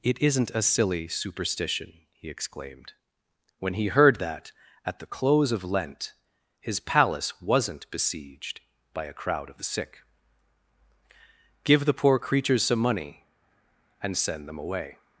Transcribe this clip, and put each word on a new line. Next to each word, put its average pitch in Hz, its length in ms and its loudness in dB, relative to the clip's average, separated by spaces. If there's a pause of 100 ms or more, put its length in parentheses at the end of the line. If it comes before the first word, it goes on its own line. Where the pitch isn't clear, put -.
"It 123 180 0
isn't 135 300 2
a 113 120 0
silly 90 440 2
superstition," - 1040 -6
he - 160 -12
exclaimed, 69 640 -10 (640)
when 92 160 -2
he 107 120 0
heard 135 300 6
that, 82 340 -6 (320)
at - 140 -6
the - 80 -14
close 143 460 2
of 101 120 -2
Lent, 90 500 -4 (460)
his 107 200 -6
palace 104 600 0
wasn't 98 520 0
besieged 71 680 -8 (320)
by 80 120 -6
a 73 80 -12
crowd 76 360 -4
of - 80 -18
the - 60 -10
sick: - 380 -6 (1600)
"Give 143 220 4
the 143 80 4
poor 135 240 6
creatures 131 460 2
some 117 160 2
money, 101 460 -2 (760)
and 98 160 -4
send 78 300 -4
them 78 100 -10
away." 82 400 -6 (220)